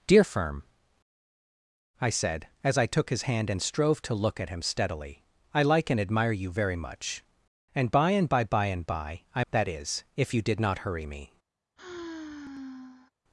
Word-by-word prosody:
"Dear 205 +3 +11
Firm," 80 - -4 1.4
I - - +1
said, 80 -1 -1 0.2
as 135 -1 +2
I - - +6
took 155 -2 0
his 125 -6 -1
hand 110 -5 -1
and 95 -3 -2
strove 150 - +2
to 120 - -2
look 110 +1 -1
at - - -5
him 85 -3 -8
steadily, 70 -2 -3 0.3
"I 150 - +4
like 155 +2 +4
and 130 -6 +2
admire 110 +3 +1
you 95 -2 -5
very 95 0 -1
much; 80 -2 -7 0.5
and 125 -5 +1
by 150 +6 +5
and 200 -4 +3
by 125 - +3
by 105 -1 +1
and 90 -4 -3
by, 80 +2 -6
I 125 - +2
that 105 -2 +2
is, 75 -5 -4
if - - 0
you 115 -2 +1
did 115 -1 0
not 95 -4 +1
hurry 85 -6 -6
me. 70 -1 -13
105 Hz, 175 wpm, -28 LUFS, 85-135 Hz, 1.4 s, Dear